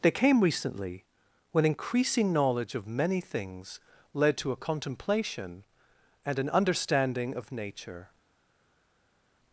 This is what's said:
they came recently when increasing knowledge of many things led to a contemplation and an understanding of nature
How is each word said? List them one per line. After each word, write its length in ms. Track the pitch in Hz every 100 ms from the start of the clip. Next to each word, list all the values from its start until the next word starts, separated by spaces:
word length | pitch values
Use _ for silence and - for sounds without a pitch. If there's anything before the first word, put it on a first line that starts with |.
they 100 | 254
came 300 | 240 269 262
recently 640 | 185 - - 104 95 90 _ _ _ _ _
when 140 | 160
increasing 680 | 156 151 - 247 254 - 202
knowledge 400 | 160 135 120 113
of 140 | 123 104
many 340 | 120 170 190
things 580 | - 123 95 92 92 - _ - _
led 220 | 143 147 147
to 140 | 143
a 60 | 120
contemplation 1040 | - 156 143 127 - 214 214 - 92 90 - _ _ _ _ _
and 140 | 139 135
an 100 | 135
understanding 840 | 180 196 170 - 143 131 123 123
of 160 | 131 -
nature 600 | 120 104 - - 87 90 _ _ _ _ _ _ _ _ _ _ _ _ _ _